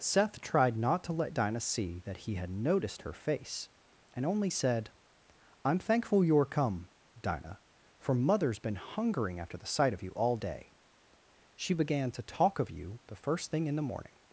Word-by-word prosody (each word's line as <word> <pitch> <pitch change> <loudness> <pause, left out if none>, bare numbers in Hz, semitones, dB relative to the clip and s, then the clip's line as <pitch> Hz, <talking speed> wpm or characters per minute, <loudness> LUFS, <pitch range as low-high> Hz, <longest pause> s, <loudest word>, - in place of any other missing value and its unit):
Seth 205 +2 +3
tried 125 -3 +4
not 120 +10 +2
to 170 - -3
let 165 -1 -1
Dinah 115 0 0
see 90 -7 -1
that 90 0 -10
he 110 - -3
had 90 -2 -5
noticed 145 - 0
her - - -8
face, - - -4 0.5
and 125 - -2
only 195 +3 +1
said, 120 -9 +1 0.7
"I'm 175 - +4
thankful 215 -1 +4
you're 150 -3 +6
come, 110 - -1 0.3
Dinah, - - -5 0.4
for 135 - +1
Mother's 140 - +3
been 105 -1 -4
hungering 115 - -2
after 85 +1 -9
the - - -6
sight 135 -5 +4
of 95 - -9
you 95 - -7
all 120 +2 +2
day. 110 - -7 0.8
She 185 - -1
began 145 -6 +1
to - - -8
talk - - +2
of - - 0
you 100 +7 -11
the 105 - -13
first 150 - -2
thing 160 0 0
in 145 - -1
the 155 - -1
morning." 135 -5 -7
130 Hz, 185 wpm, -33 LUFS, 105-165 Hz, 0.8 s, you're